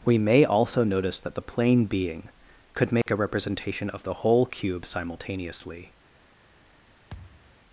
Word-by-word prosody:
We 120 -1 +4
may 110 +7 +6
also 120 -3 +3
notice 95 -3 -1
that - - -10
the - - -5
plane 120 0 +2
being 90 -5 -5 0.4
could - - 0
make 115 0 +1
a - - +3
representation 100 -1 -3
of 100 - -12
the 95 -1 -5
whole 120 +3 +3
cube 95 -8 -6
simultaneously. 85 0 -6
100 Hz, 130 wpm, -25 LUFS, 90-115 Hz, 0.4 s, may